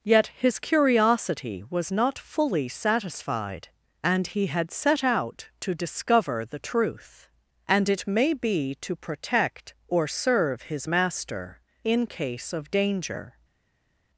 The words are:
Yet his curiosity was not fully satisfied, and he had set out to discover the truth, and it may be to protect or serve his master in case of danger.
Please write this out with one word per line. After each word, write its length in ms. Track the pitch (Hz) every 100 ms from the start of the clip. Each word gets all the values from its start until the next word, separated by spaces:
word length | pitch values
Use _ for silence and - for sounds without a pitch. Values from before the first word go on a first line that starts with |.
Yet 240 | 208 220 214
his 300 | - 254 -
curiosity 1040 | - 320 277 240 214 233 - 151 123 95 107
was 220 | 175 165
not 260 | 190 254 269
fully 500 | - - 302 175 127
satisfied, 1000 | - 214 226 202 - - 117 101 92 - _ _ _
and 220 | 160 185
he 220 | 180 208 196
had 240 | 165 170
set 320 | - 285 294
out 460 | 262 220 117 - - _
to 160 | -
discover 720 | 170 170 - - 233 175 117
the 140 | 117 147
truth, 680 | - 233 202 - - - - _ _ _ -
and 200 | 202 202
it 200 | 196 -
may 260 | 196 294
be 420 | 302 233 185 135 135
to 140 | -
protect 800 | 175 - 151 - 240 160 - - _ _
or 200 | 175 151
serve 560 | - - 240 151 127
his 260 | - 151 156
master 720 | 175 185 - - 104 92 - _ _
in 240 | 220 233 233
case 460 | - 139 120 -
of 180 | 165 147
danger. 680 | 202 202 196 - - - _ _ _ _ _ _ _ _